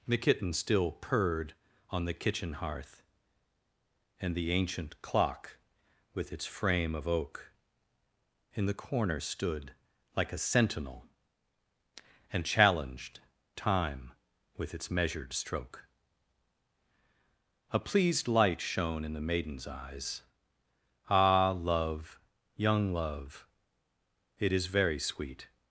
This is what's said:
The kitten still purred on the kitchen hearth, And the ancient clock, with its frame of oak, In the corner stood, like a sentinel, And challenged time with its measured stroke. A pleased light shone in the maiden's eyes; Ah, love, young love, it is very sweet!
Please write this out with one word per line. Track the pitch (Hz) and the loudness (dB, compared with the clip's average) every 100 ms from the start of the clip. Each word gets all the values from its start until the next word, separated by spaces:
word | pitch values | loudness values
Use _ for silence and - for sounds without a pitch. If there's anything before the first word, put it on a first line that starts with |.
| - | 0
The | 120 | 2
kitten | - - 92 | 4 2 0
still | 85 - 101 85 | -2 2 2 2
purred | - - 123 92 80 78 - _ _ _ | -2 -2 0 2 0 -6 -12 _ _ _
on | 90 | -4
the | 85 | -4
kitchen | 82 - - 87 | -2 -4 -2 -6
hearth, | 76 80 73 - - _ _ _ _ _ _ _ _ _ _ _ _ | -6 -6 -6 -12 -20 _ _ _ _ _ _ _ _ _ _ _ _
And | 90 | -4
the | 87 85 | -2 0
ancient | 92 87 - 80 - | 2 0 -4 -10 -12
clock, | - 113 80 71 - - _ _ _ _ _ | -2 2 2 -2 -14 -20 _ _ _ _ _
with | 95 87 | -6 -6
its | 85 | -8
frame | - - 101 90 82 | -10 -2 0 2 0
of | 78 78 | -2 0
oak, | 85 73 - - _ _ _ _ _ _ _ _ _ _ | 0 -2 -12 -20 _ _ _ _ _ _ _ _ _ _
In | - | -2
the | 98 | -2
corner | 101 - 127 101 76 | -2 -4 -2 0 -2
stood, | - - 95 78 71 - _ _ _ | -6 -4 -2 -2 -8 -20 _ _ _
like | - 90 | -2 -2
a | 85 | -2
sentinel, | - 123 110 - 67 64 - _ _ _ _ _ _ _ _ - _ - _ | 2 4 4 0 -8 -10 -18 _ _ _ _ _ _ _ _ -20 _ -20 _
And | 92 | -4
challenged | 80 - 104 85 67 64 - - _ _ _ | 0 6 6 6 -4 -10 -14 -18 _ _ _
time | - 110 95 80 67 64 - _ _ _ - | -4 0 2 0 -4 -12 -20 _ _ _ -8
with | 82 | -6
its | 78 - | -6 -4
measured | 90 82 80 67 | 0 0 -2 -8
stroke. | - - 78 62 - - _ _ _ _ _ _ _ _ _ _ _ _ _ _ _ _ _ _ | -8 -6 -6 -6 -16 -20 _ _ _ _ _ _ _ _ _ _ _ _ _ _ _ _ _ _
A | 110 | -2
pleased | - 202 180 147 - | 2 2 4 2 2
light | 113 101 82 | 6 6 4
shone | - - 82 80 | -4 -2 -2 -2
in | 78 | -4
the | 78 | -4
maiden's | 78 85 76 69 71 | -2 -2 -2 -8 -10
eyes; | 65 67 69 - - _ _ _ _ _ _ _ _ - | -10 -10 -10 -10 -10 _ _ _ _ _ _ _ _ 2
Ah, | 95 95 95 95 | 6 6 6 4
love, | 92 85 82 80 78 80 - _ _ _ | 2 0 2 2 -4 -10 -20 _ _ _
young | - 107 107 101 | 0 2 2 2
love, | 87 80 73 71 - - _ _ _ _ _ _ _ _ _ | 0 -2 -4 -10 -16 -20 _ _ _ _ _ _ _ _ _
it | 98 | 0
is | 92 | 2
very | 90 98 92 73 | 2 2 2 0
sweet! | - - 71 65 - _ _ | -6 -6 -10 -10 -20 _ _